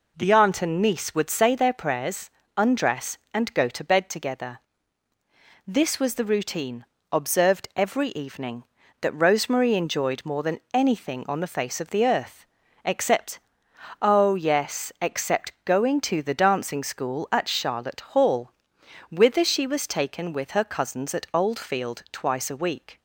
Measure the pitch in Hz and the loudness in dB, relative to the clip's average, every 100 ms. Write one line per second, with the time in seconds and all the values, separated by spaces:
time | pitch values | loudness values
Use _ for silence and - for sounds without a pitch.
0 | _ - 185 220 208 190 175 165 214 170 | _ -4 4 6 6 2 -2 0 0 0
1 | - 156 156 - 226 254 254 247 156 123 | -4 -2 -2 2 2 4 0 0 -4 -2
2 | 139 196 - _ _ - 220 254 135 127 | -4 -8 -14 _ _ 0 2 4 2 0
3 | - - _ 214 226 - 123 - 156 190 | -8 -14 _ -4 -2 0 0 -2 0 0
4 | 190 165 139 131 123 120 _ _ _ _ | 0 -8 -8 -8 -10 -12 _ _ _ _
5 | _ _ _ _ _ _ - 202 320 - | _ _ _ _ _ _ -4 0 0 0
6 | 262 - 214 208 190 175 131 120 - _ | -2 -2 0 0 -2 -6 -6 -10 -16 _
7 | _ 160 143 180 180 196 - - 196 269 | _ -2 2 4 4 4 -2 -2 -2 0
8 | 285 - 139 - 127 120 - _ _ _ | -4 -4 -10 -8 -8 -8 -14 _ _ _
9 | 143 151 170 214 - 247 247 202 165 151 | -6 4 4 4 2 2 2 2 0 0
10 | 131 131 156 143 156 160 _ 254 269 202 | -2 -2 -6 -4 -4 -6 _ 2 2 2
11 | - 127 123 147 180 - 123 - 165 202 | -4 -8 -6 -6 -4 -6 -6 -6 -4 0
12 | 247 180 120 - _ _ _ _ - - | 2 0 -2 -20 _ _ _ _ -6 -4
13 | - - - - _ _ _ _ - - | 2 2 0 -18 _ _ _ _ -20 -2
14 | 208 208 202 196 156 147 143 - - - | 4 6 6 2 2 2 0 -10 -10 -6
15 | 175 - - 175 - _ - 185 240 285 | -6 -4 -2 -2 -2 _ 0 2 2 0
16 | - 170 143 135 190 190 - 143 139 - | 0 -2 -2 2 2 2 -2 -6 -6 -6
17 | 131 135 - 233 - - 151 117 123 - | -6 -6 -2 -2 0 -4 -2 -4 -8 -12
18 | - 269 254 127 120 _ _ _ - - | -2 2 4 2 -4 _ _ _ -20 -20
19 | - 165 240 339 339 - 262 285 - 165 | -12 4 6 6 0 0 -2 -4 -4 -2
20 | 143 - 170 143 135 - 214 - 131 127 | -2 -4 -6 -6 -2 -2 -2 -2 -4 -4
21 | 143 175 - 165 196 226 - 131 120 120 | -6 -6 -2 0 0 -4 -6 -6 -6 -10
22 | - - 147 131 - 135 175 139 - - | -14 -6 -2 -2 -4 -4 -4 -6 -12 -20